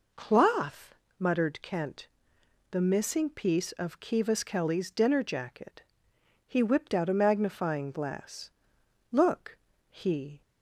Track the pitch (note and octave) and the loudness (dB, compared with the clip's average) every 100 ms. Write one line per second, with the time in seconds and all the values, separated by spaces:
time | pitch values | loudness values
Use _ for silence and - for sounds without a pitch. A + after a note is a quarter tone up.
0 | _ - - A3 F#4+ A#4 C#3+ - - - | _ -20 4 6 6 4 -4 -10 -20 -20
1 | _ _ F3+ F3 D#3+ - - F3+ D3 - | _ _ 0 2 0 -4 -8 -6 -6 -8
2 | - _ _ _ _ _ _ F#3 F3+ G3 | -20 _ _ _ _ _ _ 0 2 2
3 | G#3+ D#4+ D4+ - G3 E3 - - E3+ - | 0 -2 -2 -2 0 0 -2 -6 -8 -8
4 | - A3+ A3 G#3+ - F#3+ D#3+ E3 F#3 - | -2 -2 0 -2 -2 -2 0 -2 -4 2
5 | A#3 C#4+ - C3+ B2 - - - _ _ | 2 2 0 -6 -8 -14 -18 -18 _ _
6 | _ _ _ _ _ B3+ G#3+ C#4+ - F#3+ | _ _ _ _ _ 0 2 0 0 -2
7 | E3+ G3 G#3 G#3 G#3 - F3 D3+ C#3 C#3+ | 0 2 2 2 -2 -2 -4 -2 -4 -6
8 | C#3+ - - - - _ _ _ _ _ | -6 -8 -12 -18 -18 _ _ _ _ _
9 | _ A#3+ F4 - - - _ _ _ - | _ 2 2 0 -10 -20 _ _ _ -4
10 | G3 D3+ C#3+ D3 _ _ | -2 -2 -6 -16 _ _